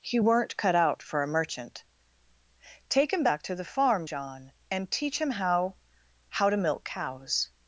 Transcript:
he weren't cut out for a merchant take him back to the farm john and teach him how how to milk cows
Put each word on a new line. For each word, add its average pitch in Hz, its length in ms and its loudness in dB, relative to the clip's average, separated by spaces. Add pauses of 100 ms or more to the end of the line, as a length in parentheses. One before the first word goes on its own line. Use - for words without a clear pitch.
he - 160 0
weren't 233 380 2
cut 185 200 2
out 170 260 2
for 147 200 -2
a 143 60 -2
merchant 151 560 -4 (1040)
take 285 240 2
him 359 100 0
back 151 200 2
to 185 140 -6
the 180 100 -8
farm 226 400 0
john 135 480 -10 (180)
and 190 180 -2
teach - 320 -4
him 294 120 0
how 185 420 0 (540)
how 202 220 2
to 208 60 2
milk 175 280 0
cows 135 680 -4 (160)